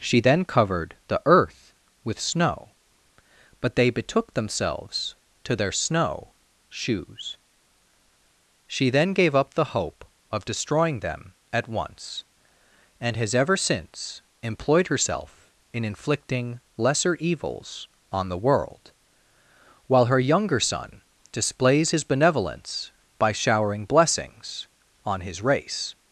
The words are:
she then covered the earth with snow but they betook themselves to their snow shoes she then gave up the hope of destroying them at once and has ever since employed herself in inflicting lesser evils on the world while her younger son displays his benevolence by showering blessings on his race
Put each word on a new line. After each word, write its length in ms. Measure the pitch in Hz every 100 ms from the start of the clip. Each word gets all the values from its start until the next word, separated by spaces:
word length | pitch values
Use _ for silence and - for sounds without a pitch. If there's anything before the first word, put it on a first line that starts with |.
she 160 | - 123
then 260 | 127 160
covered 500 | 185 127 104 90 80 - -
the 120 | - 139
earth 460 | 175 95 - - _ _ _
with 160 | 117 104
snow 520 | - 165 165 - - _ _ _ _ _ _ _ _ _
but 140 | 123
they 160 | - 123
betook 420 | 120 - 226 226
themselves 840 | - 107 - 90 - 80 - - - _ _
to 120 | -
their 160 | 135 98
snow 600 | - - 165 135 - - _ _ _ _
shoes 680 | - - 101 73 110 - - _ _ _ _ _ _ _ _ _ _ _ _
she 240 | _ - 131
then 240 | 131 180
gave 220 | 196 175
up 180 | 135 139
the 240 | - 151 117
hope 260 | 85 _ - _ _
of 120 | 107
destroying 580 | - - - 147 165 123
them 340 | 87 78 92 _ _
at 140 | 117 113
once 560 | 107 76 - - - - _ _ _ _ _ _ _
and 160 | 120
has 200 | 113 110
ever 200 | 123 139
since 680 | 190 - 117 82 - - - _ _
employed 460 | 117 107 - 160 185
herself 600 | 131 - 67 - _ _ _ _
in 140 | 120
inflicting 760 | 110 101 - 143 - 127 120 120 _ -
lesser 360 | 120 147 180 160
evils 680 | 165 170 71 55 - - - _ _
on 200 | 95 95
the 80 | 90
world 560 | 117 127 67 - - _ _ _ _ _ _ _ _ _ -
while 180 | 131
her 140 | 120 131
younger 420 | 131 170 208 123
son 400 | - - - 104 _ _ _
displays 580 | - - - 127 143 160
his 140 | 160
benevolence 880 | - 135 165 147 85 58 - - - _ _ _
by 140 | 110
showering 520 | 107 - 110 107 104
blessings 840 | 101 147 165 - 67 - - - - _ _ _
on 180 | 110 95
his 200 | 92 85
race 540 | 117 127 - - - - _